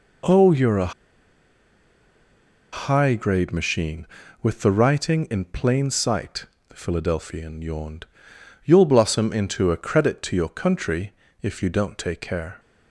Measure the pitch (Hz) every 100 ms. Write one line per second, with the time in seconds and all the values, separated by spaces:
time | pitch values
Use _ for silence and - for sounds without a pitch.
0 | _ _ - 190 190 147 123 101 92 -
1 | _ _ _ _ _ _ _ _ _ _
2 | _ _ _ _ _ _ _ - - 139
3 | 143 113 104 95 90 82 - - 80 80
4 | 78 - - _ 113 - 104 98 123 143
5 | - 160 156 104 90 - 127 131 139 -
6 | - 101 - - - _ _ - - 82
7 | 85 80 - 80 80 80 80 78 78 82
8 | - _ - - - - - 180 165 123
9 | 110 - 110 107 98 - 92 82 - 156
10 | 143 - - 92 80 - 185 185 - 82
11 | 104 _ _ _ 104 - 95 92 98 -
12 | 90 82 - 87 82 - _ _ _